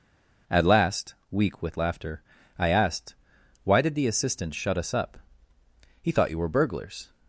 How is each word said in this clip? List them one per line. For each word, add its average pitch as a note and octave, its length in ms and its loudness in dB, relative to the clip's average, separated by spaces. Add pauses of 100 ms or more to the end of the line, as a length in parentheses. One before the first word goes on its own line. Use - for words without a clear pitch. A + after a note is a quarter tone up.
(500)
At E2+ 160 4
last, G2 480 2 (180)
weak G2 300 -2
with E2 180 -6
laughter, E2 440 -4 (360)
I F2+ 100 0
asked, F#2 460 0 (500)
"Why G2 160 4
did D3+ 140 -2
the D3 120 0
assistant G#2+ 460 -4
shut F#2+ 240 -4
us F2 160 -4
up?" - 240 -4 (840)
"He E3 100 -2
thought - 180 2
you D#2+ 60 -6
were E2 140 -2
burglars F#2 580 -4 (200)